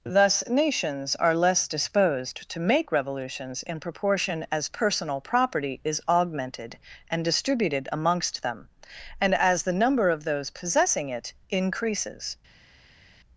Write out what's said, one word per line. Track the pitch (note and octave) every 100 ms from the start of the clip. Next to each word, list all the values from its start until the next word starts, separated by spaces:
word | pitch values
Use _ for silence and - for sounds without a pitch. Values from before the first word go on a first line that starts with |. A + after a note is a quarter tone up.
Thus | F3+ F#3+ G3 - -
nations | B3 D#4 - D#3+ C#3 C#3 -
are | E3+
less | E3 F3 F#3 -
disposed | D#3 - G#3 F#3 C3+ B2+ - -
to | E3+
make | F3 C#4+ D#4+
revolutions | D3+ C3+ C#3 C3 - C3 B2+
in | - D#3+
proportion | E3+ - G3+ F#3+ - D#3+ D#3
as | D#3 -
personal | - G#3+ - D#3+ C#3
property | - B3 B3+ D#3 C#3 C3
is | D#3 D3+ -
augmented | F3 F3+ D3+ B2+ - A#2 - - - -
and | E3
distributed | E3 - - C4 F#3 C#3+ C3+
amongst | D#3 E3 F3+ - -
them, | B2 F2 D#2 _ - - - -
and | G3
as | F#3+ F#3 F3+
the | F#3 F3+
number | A#3+ C4+ F#3
of | D#3
those | D#3 C#3+ C#3
possessing | - F3+ C#4 F4+ F#3+ C#3+
it | A#2+ - - -
increases. | F#3+ F#3 - A3+ G3+ - - - - - - - - - - - - _